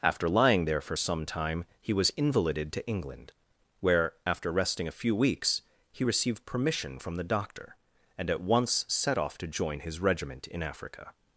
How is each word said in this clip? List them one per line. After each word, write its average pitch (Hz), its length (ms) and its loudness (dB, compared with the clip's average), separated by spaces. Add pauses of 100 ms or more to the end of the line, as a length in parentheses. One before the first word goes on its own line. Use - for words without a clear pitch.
After 85 240 2
lying 101 380 6
there 78 160 0
for 78 160 -6
some 80 300 -2
time 80 400 -4 (160)
he 113 100 -2
was 95 180 4
invalided 82 640 0
to - 160 -6
England, 73 440 -6 (480)
where, 85 340 4 (120)
after 87 260 0
resting 87 360 0
a 76 40 -4
few 113 220 0
weeks, 110 480 0 (300)
he - 120 -4
received 117 420 0
permission 123 540 -4
from 87 180 -6
the 87 80 -4
doctor, 98 520 -4 (420)
and 90 120 -2
at 82 120 0
once 113 460 2
set - 300 0
off 73 220 -2
to 87 80 -6
join 76 320 -2
his 80 200 -8
regiment 80 480 0
in - 140 -6
Africa. - 500 -8 (240)